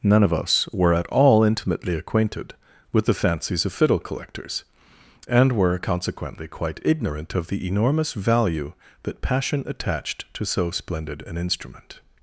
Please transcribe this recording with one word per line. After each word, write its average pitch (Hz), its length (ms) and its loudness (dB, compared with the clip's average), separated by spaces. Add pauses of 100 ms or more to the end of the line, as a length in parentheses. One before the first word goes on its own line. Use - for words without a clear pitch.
None 104 200 6
of 90 120 4
us - 380 0
were 87 220 4
at 85 140 0
all 123 360 6
intimately 107 520 0
acquainted - 580 -2 (400)
with 110 120 4
the 113 80 4
fancies 87 520 0
of 95 80 -2
fiddle 135 260 4
collectors, - 640 -10 (640)
and 127 260 4
were 90 240 4
consequently 87 720 -4
quite 80 360 -6
ignorant 90 520 -2
of 82 120 0
the 90 200 -4
enormous 123 460 0
value 92 600 0 (300)
that - 180 -6
passion 135 460 -2
attached - 680 -6
to - 120 -6
so 87 260 -2
splendid 80 560 -6
an 90 100 -6
instrument. - 640 -8 (220)